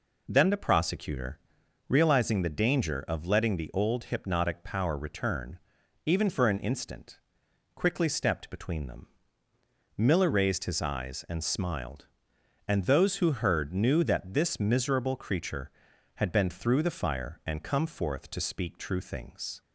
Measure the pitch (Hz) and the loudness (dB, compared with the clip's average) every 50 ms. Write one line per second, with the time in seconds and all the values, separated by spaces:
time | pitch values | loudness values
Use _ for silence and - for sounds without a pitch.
0 | _ _ _ _ _ - 101 131 160 190 202 202 - - 98 82 85 - - - | _ _ _ _ _ 2 4 4 4 4 2 0 2 2 4 4 4 0 -6 -6
1 | - - 73 65 64 65 67 _ _ _ _ _ _ _ _ _ _ _ 123 143 | -6 -6 -6 -4 -6 -8 -8 _ _ _ _ _ _ _ _ _ _ _ 2 4
2 | 165 160 143 131 117 - 110 95 87 82 76 82 107 120 143 139 92 80 71 69 | 4 4 4 4 2 2 0 0 0 0 0 0 0 2 2 0 0 0 -4 -4
3 | - - 82 78 78 87 101 110 113 113 98 82 80 - - 95 104 110 120 123 | -4 -4 -4 -4 0 2 2 2 4 2 0 -2 -4 -2 0 0 0 0 0 -2
4 | - - 123 - - 98 90 85 85 85 85 - _ - - 98 92 85 76 71 | -4 -4 -6 -4 -2 0 0 2 2 0 -2 -6 _ -8 -4 -2 -2 -2 -2 -4
5 | 73 76 - - - 113 87 65 62 62 - - _ _ _ _ _ _ _ _ | -6 -8 -8 -4 -4 -2 -2 -2 -6 -8 -12 -16 _ _ _ _ _ _ _ _
6 | _ 151 175 190 214 196 - - 127 110 98 101 - 104 127 - - - 62 55 | _ 0 2 2 2 0 2 2 2 2 2 0 0 -2 -2 -4 -6 -10 -12 -12
7 | - - - _ _ _ _ _ _ _ _ _ _ _ _ - - 175 - - | -12 -20 -20 _ _ _ _ _ _ _ _ _ _ _ _ -2 -2 -2 0 0
8 | 170 147 - - - 117 92 - - - - - - - 85 78 71 62 58 57 | -2 -2 -2 0 0 0 0 0 -6 -14 -14 -12 -6 -4 -4 -4 -4 -6 -10 -14
9 | 82 _ _ _ _ _ _ _ _ _ _ _ _ _ _ _ _ _ _ - | -16 _ _ _ _ _ _ _ _ _ _ _ _ _ _ _ _ _ _ 2
10 | 107 127 156 190 190 165 107 101 98 98 92 - - - 82 - 90 73 71 64 | 4 4 6 6 4 4 4 4 4 4 2 0 -4 -4 -4 -2 -2 -2 -4 -4
11 | 64 65 65 - - - 85 82 - - - - 92 90 82 69 62 60 69 - | -6 -8 -10 -12 -8 -6 -6 -4 -4 -4 -4 -2 -2 -2 -2 -4 -6 -8 -12 -16
12 | - _ _ _ _ _ _ _ _ _ _ _ _ - 104 101 90 110 135 160 | -20 _ _ _ _ _ _ _ _ _ _ _ _ 0 0 0 4 4 4 4
13 | 190 208 - - 180 165 143 104 113 101 87 78 73 71 87 95 107 123 143 165 | 4 2 2 2 2 2 2 2 2 2 2 2 0 -2 0 0 2 4 4 2
14 | 165 113 95 73 - 90 95 135 170 - - - 104 104 120 131 123 - 135 131 | 2 2 0 0 -2 -2 -2 0 0 0 -2 -2 0 2 2 0 0 0 -2 -2
15 | 120 131 131 - - - 101 87 - - - 69 67 - _ _ _ _ _ _ | 0 -2 -4 -4 -4 -4 -4 -4 -4 -6 -8 -8 -8 -10 _ _ _ _ _ _
16 | _ _ _ - 107 90 - 107 92 90 - - - 113 123 143 156 170 - - | _ _ _ -2 -2 2 2 2 2 2 -2 -2 0 2 2 2 2 -2 -2 -2
17 | - 80 69 65 64 60 80 _ _ 80 78 78 - - - 139 160 160 - - | -2 -2 -2 -2 -4 -8 -10 _ _ -4 -4 -4 -4 -2 0 0 0 -2 -2 -4
18 | 87 76 69 67 - - - 92 - - - - 90 82 - - - - 98 92 | -2 -2 -2 -4 -8 -8 -8 -6 -6 -6 -4 -4 -6 -6 -6 -10 -6 -2 -2 -2
19 | - - - 65 58 64 - - - - - - _ _ | -2 -4 -8 -8 -8 -12 -12 -12 -12 -10 -12 -14 _ _